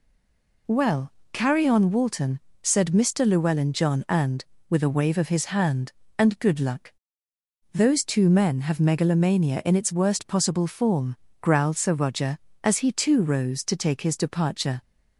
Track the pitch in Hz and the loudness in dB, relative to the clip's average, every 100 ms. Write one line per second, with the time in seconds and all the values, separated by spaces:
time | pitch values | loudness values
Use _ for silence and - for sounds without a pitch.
0 | _ _ _ _ _ _ - 226 269 143 | _ _ _ _ _ _ -4 0 0 0
1 | 139 - - - 240 302 302 226 185 214 | -6 -14 -16 -4 0 2 4 4 2 2
2 | 247 - 135 135 - _ - 202 170 180 | -2 -2 -4 -4 -10 _ -2 0 2 2
3 | 240 - 233 180 165 156 143 143 156 135 | 0 0 2 2 2 0 -2 0 0 0
4 | - 175 139 131 - - _ 165 147 147 | -2 0 0 -4 -8 -20 _ 0 0 0
5 | 151 165 156 170 - 202 175 131 127 _ | 0 0 0 -2 -2 0 0 0 -6 _
6 | - - 220 202 214 147 135 123 - _ | -12 0 0 2 0 0 -2 -4 -12 _
7 | _ _ _ _ _ _ _ 165 226 294 | _ _ _ _ _ _ _ 0 2 2
8 | - - 185 180 196 131 143 160 156 156 | -2 2 4 4 2 0 -4 0 2 2
9 | 170 170 180 196 151 131 - 190 220 175 | 2 2 2 2 0 0 0 0 0 -2
10 | 190 202 - 196 180 175 170 - 233 170 | -2 -2 -4 -2 0 -2 -4 -2 -2 0
11 | 127 123 - _ - 151 147 160 - 151 | -2 -8 -16 _ 0 2 2 -2 -2 -2
12 | 139 - 135 151 - - 214 208 262 - | -2 -2 -6 -6 -12 -4 -2 0 -2 -2
13 | 302 285 156 139 127 131 - 180 160 135 | 0 2 2 0 -2 -6 -6 -4 -2 -2
14 | 165 - 160 175 151 - 139 127 _ _ | -4 -4 -6 -2 -4 -4 -6 -6 _ _
15 | _ | _